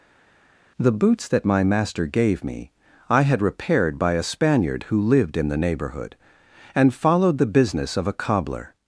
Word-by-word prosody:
The 125 - +3
boots 215 - +1
that - - 0
my 100 -1 +2
master 100 -3 -1
gave 105 +3 0
me, - - -10 0.4
I 130 +4 +4
had 140 -5 +1
repaired 80 -6 -1
by 85 +2 0
a 85 - -1
Spaniard 130 - 0
who 110 - -1
lived 110 - +2
in 80 -2 -1
the 75 - -3
neighborhood, 80 0 -5 0.6
and 135 -1 +5
followed 170 +3 +2
the - - +3
business 90 - 0
of - - -2
a - - -2
cobbler. - - -4
105 Hz, 170 wpm, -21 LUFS, 85-135 Hz, 0.6 s, and